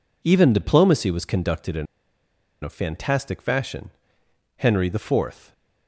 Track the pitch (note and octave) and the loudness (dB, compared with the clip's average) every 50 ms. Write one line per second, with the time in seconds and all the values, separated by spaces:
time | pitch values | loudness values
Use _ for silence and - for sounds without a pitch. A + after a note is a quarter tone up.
0 | _ _ _ _ _ D#3+ F#3 F3+ F#3 C3+ G#2+ G2+ - - - D3+ F#3 G3 D#3+ - | _ _ _ _ _ 2 4 4 6 4 4 2 0 4 4 6 6 6 4 2
1 | - G2 E2+ E2+ - - - F#2 E2+ F2 E2 - - - D#2 D#2+ D2+ - _ _ | 0 -4 -4 -4 -4 -4 -4 -2 -2 -2 -4 -4 -6 -8 -6 -6 -8 -8 _ _
2 | _ _ _ _ _ _ _ _ _ _ _ _ D2+ C#2+ - - F#2 E2 D#2+ - | _ _ _ _ _ _ _ _ _ _ _ _ -14 -14 -8 -6 -6 -6 -6 -6
3 | - - C#3 C3+ - - F#2+ - _ - B2+ C3+ B2 - - - - F#2 _ _ | -4 -4 -4 -4 -4 -6 -10 -6 _ -4 -4 -4 -4 -6 -12 -12 -14 -16 _ _
4 | _ _ _ _ _ _ _ _ _ _ _ _ - B2 G#2+ F#2+ F2+ F2+ F2+ G#2+ | _ _ _ _ _ _ _ _ _ _ _ _ 0 0 2 2 0 -2 -2 -6
5 | - - C#3+ A2 D#2 A#1 - - - _ _ _ _ _ _ _ _ | -4 -2 -2 -2 -2 -4 -10 -20 -20 _ _ _ _ _ _ _ _